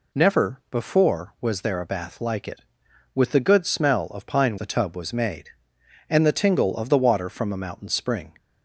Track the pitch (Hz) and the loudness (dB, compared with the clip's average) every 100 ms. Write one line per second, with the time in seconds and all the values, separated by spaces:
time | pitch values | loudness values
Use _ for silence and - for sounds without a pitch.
0 | _ 135 180 170 101 127 _ 120 - 190 | _ 2 4 4 0 -4 _ -6 0 2
1 | 180 85 90 _ 117 98 113 90 90 92 | 2 2 -6 _ -4 -4 -4 -4 -4 -6
2 | 85 - 117 110 - - _ _ _ _ | -6 -6 -6 -4 -8 -14 _ _ _ _
3 | _ 131 123 143 127 202 - - 151 113 | _ 0 2 2 4 2 2 -2 0 0
4 | 80 101 - 139 131 101 98 - 95 90 | -2 -10 -4 0 0 -2 -4 -2 -2 -6
5 | 85 120 117 78 - _ _ _ _ - | -8 -4 -4 -6 -16 _ _ _ _ -20
6 | _ 156 156 151 202 175 98 92 120 139 | _ 2 4 2 0 2 0 -2 0 2
7 | 127 101 92 - 104 95 92 87 98 - | 4 2 -4 -6 -4 -4 -6 -10 -8 -6
8 | - 107 80 _ _ _ | -4 -6 -8 _ _ _